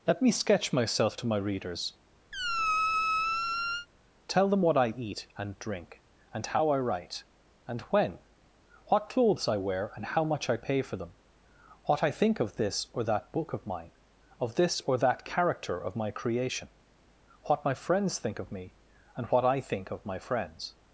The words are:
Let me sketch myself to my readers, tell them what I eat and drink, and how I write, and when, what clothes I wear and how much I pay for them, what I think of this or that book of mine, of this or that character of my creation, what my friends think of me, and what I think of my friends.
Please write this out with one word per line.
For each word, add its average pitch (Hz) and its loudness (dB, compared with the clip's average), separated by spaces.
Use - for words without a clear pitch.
Let 165 2
me 254 6
sketch - 2
myself 117 2
to 120 -4
my 107 2
readers, 98 -4
tell 196 2
them 196 2
what 160 4
I 120 2
eat 113 -8
and 101 -8
drink, 95 -8
and 107 -6
how 156 0
I 139 4
write, 110 -4
and 120 -6
when, 151 0
what 208 2
clothes 220 4
I 110 0
wear 98 -2
and 107 -10
how 160 0
much 151 -2
I 120 2
pay 139 0
for - -6
them, 90 -10
what 143 2
I 160 2
think 214 2
of 110 -2
this 107 -2
or 120 -4
that 107 -2
book 160 -4
of 117 -6
mine, 85 -8
of 117 -2
this 175 2
or 131 4
that 127 2
character 156 0
of 104 -6
my 107 -2
creation, 123 -4
what - 0
my 139 2
friends 185 0
think - -4
of 98 -10
me, 92 -12
and 120 -4
what 123 4
I 131 4
think 101 -6
of 98 -8
my 95 -6
friends. 87 -6